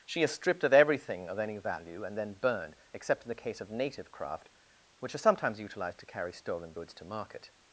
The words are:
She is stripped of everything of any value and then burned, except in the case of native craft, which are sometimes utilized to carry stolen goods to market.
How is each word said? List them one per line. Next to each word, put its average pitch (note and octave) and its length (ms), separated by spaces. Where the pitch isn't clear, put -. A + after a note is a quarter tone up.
She - 180
is C#3+ 80
stripped - 320
of C3 100
everything B2+ 560
of F#2+ 80
any G#2+ 200
value F2 460
and G2+ 140
then G#2 160
burned, F#2+ 420
except - 300
in A#2+ 60
the A#2 60
case - 260
of - 80
native A#2 420
craft, - 380
which B2+ 160
are B2 60
sometimes C#3 380
utilized G2 400
to - 60
carry F2+ 280
stolen E2+ 400
goods E2 240
to F2+ 100
market. G#2 460